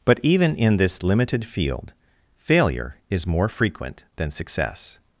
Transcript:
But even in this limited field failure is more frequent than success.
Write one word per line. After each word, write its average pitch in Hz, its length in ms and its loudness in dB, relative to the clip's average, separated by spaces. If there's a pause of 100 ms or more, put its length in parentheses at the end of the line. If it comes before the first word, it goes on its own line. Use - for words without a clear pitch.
But 120 180 4
even 165 320 2
in 110 220 4
this 92 260 2
limited 104 420 0
field 69 480 -4 (480)
failure 69 560 0 (120)
is 87 180 -2
more 87 200 0
frequent 82 560 -6 (120)
than 78 160 -4
success. - 680 -6 (200)